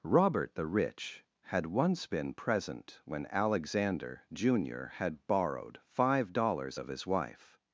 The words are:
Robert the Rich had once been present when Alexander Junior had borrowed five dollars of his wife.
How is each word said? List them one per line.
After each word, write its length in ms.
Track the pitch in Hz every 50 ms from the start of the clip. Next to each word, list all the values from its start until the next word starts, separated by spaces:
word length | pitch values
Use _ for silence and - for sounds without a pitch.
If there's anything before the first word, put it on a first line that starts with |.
| -
Robert 520 | 80 107 165 190 196 143 98 69 - _
the 120 | - 82
Rich 600 | 80 90 107 82 58 - - - - - - _ _ _ _
had 240 | _ - 95 92 80
once 400 | 82 90 120 151 185 180 170 -
been 320 | - - 80 71 69 64
present 640 | - - 127 113 101 - - 65 57 - - - - _
when 220 | - 73 78 85 -
Alexander 920 | - 98 104 107 107 92 78 - - 104 101 101 92 73 64 62 64 - _ _
Junior 600 | - - 101 127 127 107 80 62 60 62 67 - -
had 280 | - 98 87 78 - _
borrowed 540 | - 104 98 90 78 67 60 50 57 - - _
five 460 | _ _ - 127 131 135 135 120 87 90
dollars 440 | 123 113 113 92 71 67 67 -
of 140 | 71 62 64
his 180 | 67 - -
wife. 540 | 92 95 92 71 58 - - - - - _ _ _